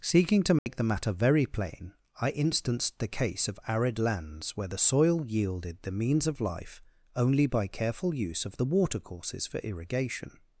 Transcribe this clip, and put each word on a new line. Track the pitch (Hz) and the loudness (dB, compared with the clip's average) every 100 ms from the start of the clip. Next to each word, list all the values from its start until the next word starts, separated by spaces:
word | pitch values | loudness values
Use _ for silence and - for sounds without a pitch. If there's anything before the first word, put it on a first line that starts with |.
Seeking | - 170 180 208 | 4 4 6 4
to | 185 | 6
make | 160 123 - | 4 2 -2
the | 113 | 0
matter | 104 113 | 0 -2
very | 90 120 151 | 2 4 4
plain, | 131 - 92 - 92 _ _ - | 2 -2 -4 -6 -14 _ _ -6
I | 123 | -4
instanced | 143 151 - - 120 - _ | 0 0 0 -2 -2 -4 _
the | 110 | -6
case | - 117 90 - | -2 -4 -2 -6
of | 98 - | -6 -4
arid | 110 123 113 | 0 0 0
lands | 113 101 78 76 - - | 0 -2 -6 -10 -10 -8
where | 95 | -6
the | 95 | 0
soil | - 135 165 170 131 | 2 6 4 2 0
yielded | 107 98 90 87 82 | 0 0 -2 -6 -8
the | 95 | -6
means | 95 117 151 | -2 2 2
of | 160 143 | 2 -2
life | 104 85 - - - _ _ | -4 -4 -12 -18 -20 _ _
only | 131 123 139 | 0 2 4
by | 143 117 98 | 4 2 -2
careful | - 113 - 180 | -2 -4 -2 -4
use | 147 92 80 | -2 -4 -4
of | 101 - | -8 -2
the | |
watercourses | 127 185 180 101 - 87 - 92 | 0 2 2 0 -6 -10 -8 -8
for | - - | -6 -6
irrigation. | 110 90 85 127 127 - - - _ _ | -4 -6 -4 -2 -2 -6 -12 -16 _ _